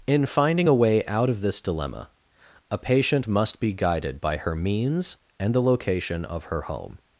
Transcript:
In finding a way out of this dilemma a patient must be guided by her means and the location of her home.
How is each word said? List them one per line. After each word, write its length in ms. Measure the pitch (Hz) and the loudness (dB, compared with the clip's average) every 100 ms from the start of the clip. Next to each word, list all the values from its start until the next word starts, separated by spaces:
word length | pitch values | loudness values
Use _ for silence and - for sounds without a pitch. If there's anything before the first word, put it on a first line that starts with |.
| - | 2
In 180 | 143 | 2
finding 440 | 135 - 147 170 165 | 2 2 2 2 4
a 60 | |
way 320 | 131 117 110 | 6 6 4
out 240 | - 107 127 | 2 0 0
of 140 | 110 | 0
this 180 | 98 - | -2 -2
dilemma 500 | - 80 71 53 - _ _ _ - - _ | -4 -4 -4 -8 -16 _ _ _ -20 -20 _
a 80 | 107 | -8
patient 500 | - 127 131 143 113 | 2 2 2 0 2
must 320 | 101 110 - | 2 2 0
be 120 | 113 | -4
guided 480 | 92 90 82 73 69 | 0 0 0 -4 -4
by 180 | 76 78 | -4 -2
her 160 | 87 | -2
means 640 | 80 92 104 127 165 175 - _ _ | -2 -2 0 0 -2 -4 -10 _ _
and 140 | 104 | 0
the 80 | 127 | 2
location 640 | 127 - - 92 - 85 | 2 2 0 -2 -2 -6
of 200 | 82 85 | -6 -8
her 160 | - 82 | -6 -6
home. 360 | - 67 50 - _ | -6 -10 -10 -16 _